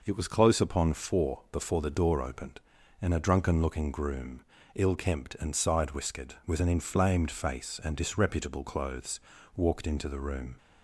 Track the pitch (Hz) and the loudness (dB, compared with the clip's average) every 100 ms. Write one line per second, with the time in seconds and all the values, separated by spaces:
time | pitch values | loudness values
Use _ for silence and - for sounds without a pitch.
0 | - 98 87 - 110 107 92 90 82 76 | -4 -4 -2 6 6 8 2 4 2 0
1 | - 95 71 62 - 82 - 85 76 76 | 0 0 2 -2 -8 -8 -2 0 0 2
2 | 85 78 64 - 67 - _ _ - - | 2 2 -2 -8 -12 -14 _ _ -20 -6
3 | 90 85 87 92 92 82 80 78 76 69 | 0 2 4 4 4 4 2 0 -4 -2
4 | 73 67 64 64 _ - - - 95 90 | -4 -4 -8 -14 _ -20 -14 0 0 2
5 | - 76 64 - 78 69 - 80 71 69 | 0 -2 -4 -6 -4 -2 2 2 0 -4
6 | - - 65 - - 80 87 85 - 98 | -8 -10 -14 -12 -4 0 2 2 0 2
7 | 92 90 80 - 73 65 - - 78 73 | 2 2 0 -2 -4 -4 -10 -8 -6 -4
8 | 80 - 98 82 73 69 71 76 67 64 | -4 0 0 0 -6 -8 -6 -6 -6 -8
9 | - - - - - - 85 78 82 76 | -10 -12 -14 -20 -14 0 0 0 -2 -4
10 | 71 69 69 67 62 64 _ _ | -4 -6 -6 -6 -8 -14 _ _